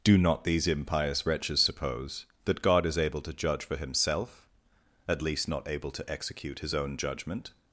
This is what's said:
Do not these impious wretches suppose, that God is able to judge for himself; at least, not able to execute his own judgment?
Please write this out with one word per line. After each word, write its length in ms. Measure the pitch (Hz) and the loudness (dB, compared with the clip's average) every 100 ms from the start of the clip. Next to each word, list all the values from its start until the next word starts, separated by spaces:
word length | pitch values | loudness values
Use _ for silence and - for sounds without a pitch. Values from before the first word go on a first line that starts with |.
Do 140 | 110 98 | 8 8
not 300 | 87 78 | 8 2
these 220 | 87 82 85 | 2 2 2
impious 600 | 73 73 78 73 69 - | -2 0 0 0 0 -2
wretches 340 | 78 - 71 | -2 0 0
suppose, 640 | - - 73 60 69 - - _ | 0 0 -4 -4 -6 -10 -14 _
that 160 | - 92 | -2 2
God 240 | 95 90 | 4 4
is 120 | 82 80 | 4 2
able 240 | 78 73 | 0 -2
to 100 | 76 | -8
judge 320 | 76 82 71 | -4 -2 -2
for 120 | - 71 | -4 -6
himself; 680 | 69 - - 78 120 - _ _ _ _ _ _ - | -4 -2 0 0 -4 -12 _ _ _ _ _ _ -4
at 140 | 78 | -2
least, 280 | 80 73 - | 0 -2 -2
not 180 | 73 73 | -4 -4
able 240 | 76 71 | -6 -6
to 180 | - - | -8 -8
execute 500 | 76 - - 71 67 | -8 -8 -8 -10 -8
his 140 | 76 | -4
own 240 | 76 69 69 | -2 -2 -4
judgment? 540 | 71 67 - 104 - _ _ | -6 -4 -6 -8 -10 _ _